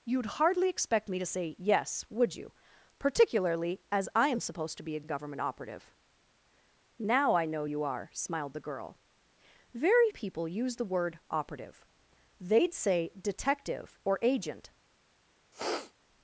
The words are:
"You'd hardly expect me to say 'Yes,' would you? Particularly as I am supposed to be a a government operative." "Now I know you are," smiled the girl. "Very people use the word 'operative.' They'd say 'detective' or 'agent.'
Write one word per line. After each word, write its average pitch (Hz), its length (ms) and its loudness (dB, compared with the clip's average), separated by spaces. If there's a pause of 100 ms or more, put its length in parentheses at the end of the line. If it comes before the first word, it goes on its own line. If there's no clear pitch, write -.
"You'd 233 340 -2
hardly 359 300 4
expect 226 420 0
me 185 100 -2
to 180 80 -2
say 170 320 -4
'Yes,' 185 500 2
would 220 260 2
you? - 180 -12 (440)
Particularly 180 840 2 (100)
as 196 240 0
I 254 140 4
am 247 100 0
supposed 165 380 -6
to 170 60 -14
be 156 120 -4
a 151 120 -6
a 156 120 -8
government 143 300 -4
operative." 123 500 -6 (1080)
"Now 233 340 2
I 170 140 2
know 156 180 -2
you 147 220 -2
are," 127 280 -6
smiled 151 400 -6
the 147 80 -8
girl. 131 360 -10 (760)
"Very 415 380 4
people 170 380 -6
use 233 300 -4
the 233 80 -2
word 175 340 -2 (100)
'operative.' - 540 -6 (560)
They'd 226 340 4
say 175 440 0
'detective' - 880 -4
or 196 160 2
'agent.' 180 500 -2 (1500)